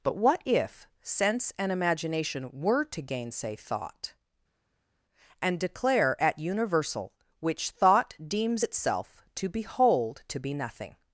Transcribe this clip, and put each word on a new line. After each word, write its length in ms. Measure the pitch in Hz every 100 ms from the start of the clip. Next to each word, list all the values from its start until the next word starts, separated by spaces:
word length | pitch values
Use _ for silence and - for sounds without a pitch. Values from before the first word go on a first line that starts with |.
But 140 | 185 -
what 240 | 226 349
if 420 | - 196 107 - - _
Sense 520 | - - 202 240 - -
and 140 | 196
Imagination 800 | 185 175 160 160 160 156 139 131
were 320 | 135 175 262
to 160 | 302 -
gainsay 540 | 135 127 120 - 113
Thought, 580 | 107 - 104 87 _ - _ _ _ _ _ _ _ _ _ _ _ - _
and 200 | 185 180
declare 600 | 185 - 254 254 135 -
at 160 | 156 -
universal 760 | 160 202 226 165 147 113 95 _ _ _
which 300 | 160 156 -
Thought 440 | - 190 208 - - 156
deems 380 | 208 226 233
itself 600 | - - 135 92 - - _ -
to 120 | 190
behold 760 | 113 - - 254 147 113 - -
to 120 | 135
be 140 | 135
nothing? 420 | 143 120 - 92 - _